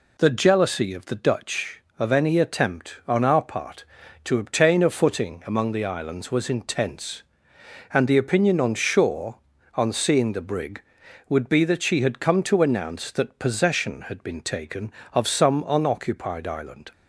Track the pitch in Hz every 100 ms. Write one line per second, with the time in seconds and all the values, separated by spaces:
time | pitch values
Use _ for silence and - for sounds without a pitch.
0 | _ _ 156 123 185 190 170 - 101 92
1 | - 113 - 110 - - - - _ _
2 | 113 135 156 165 160 - 110 85 - -
3 | - 120 127 151 - 92 71 - - -
4 | - - - 120 107 - 160 175 175 -
5 | 156 - 92 85 - 110 113 110 101 87
6 | 80 87 - 123 120 123 - - 101 76
7 | - - _ _ _ _ - - - 143
8 | 127 139 135 185 202 175 120 113 - -
9 | 131 78 98 - _ _ _ - 113 107
10 | - 143 117 98 87 98 73 101 _ _
11 | - - _ 139 120 156 160 170 - 151
12 | 131 123 165 185 185 190 151 113 82 82
13 | - - - _ 127 107 175 151 - 69
14 | - 95 - 85 - 87 78 98 107 -
15 | - 120 113 - 147 143 - 151 156 110
16 | - - 98 85 85 80 73 67 73 _